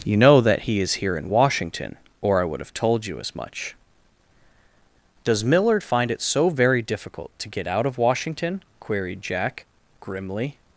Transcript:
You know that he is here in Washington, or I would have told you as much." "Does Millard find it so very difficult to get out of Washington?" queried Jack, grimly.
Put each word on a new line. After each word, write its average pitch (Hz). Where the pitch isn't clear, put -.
You 107
know 131
that 110
he 107
is 92
here 92
in 73
Washington, 95
or 98
I 90
would 76
have -
told 113
you 82
as -
much." -
"Does 107
Millard 196
find 120
it -
so 160
very 127
difficult -
to -
get 92
out 98
of 127
Washington?" 160
queried 95
Jack, 95
grimly. 98